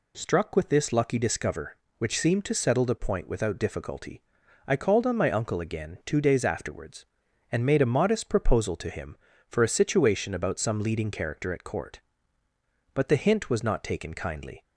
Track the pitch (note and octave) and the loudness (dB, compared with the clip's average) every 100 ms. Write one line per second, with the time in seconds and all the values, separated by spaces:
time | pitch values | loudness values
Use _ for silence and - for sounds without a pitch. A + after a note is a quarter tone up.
0 | _ - - D#3+ G#3 - - D3 - A#2 | _ -16 0 0 2 0 2 0 2 -2
1 | A#2 A#2 A2+ - G2+ E2+ D2 - _ _ | 0 -2 -2 -2 -4 -4 -10 -14 _ _
2 | A2+ - D#3+ G3 - A3+ - B2 B2 A#2 | -4 0 2 2 0 -2 2 2 2 -2
3 | - F#2+ - F2+ A2 G2 G#2+ F2 - C#2+ | -2 -4 -4 -4 -4 -2 -4 -4 -8 -10
4 | - - _ _ _ _ - C#3 - G#3+ | -12 -16 _ _ _ _ -4 -2 4 2
5 | B3 A#3 D3+ G2 A#2 F#2 E2 D#2+ D#2 F2 | 2 0 0 0 -2 -6 -6 -8 -10 -14
6 | - D3 C#3+ C3+ A2 D#2+ - - D#2 - | -2 2 4 2 2 -4 -8 -12 -16 -18
7 | _ _ _ _ _ A#2 B2+ D3 B2 B2+ | _ _ _ _ _ -2 2 4 4 2
8 | F#3+ A3 - G3+ - A#2+ G2+ E2 F2 - | 2 0 0 2 6 6 4 -6 -8 -10
9 | C#2+ - _ _ _ - A2+ - G3+ G3+ | -14 -18 _ _ _ 2 2 4 2 4
10 | B2+ F#2+ - F2+ F#2 - - G#2+ G#2+ A2 | 4 2 -2 -2 -2 -2 -2 0 0 -2
11 | G#2+ - D#2+ - F#2 F2 - G2 A#1 - | -2 -4 -6 -4 -6 -6 -6 -8 -8 -16
12 | _ _ _ _ _ _ _ _ _ - | _ _ _ _ _ _ _ _ _ -4
13 | C3+ D3+ G3+ G#3+ - A#2 A#2 G2 - F#2 | 2 2 4 0 0 -2 0 -4 -4 -8
14 | D#2 D#2+ F2+ D2+ C2+ - _ | -8 -8 -8 -8 -10 -16 _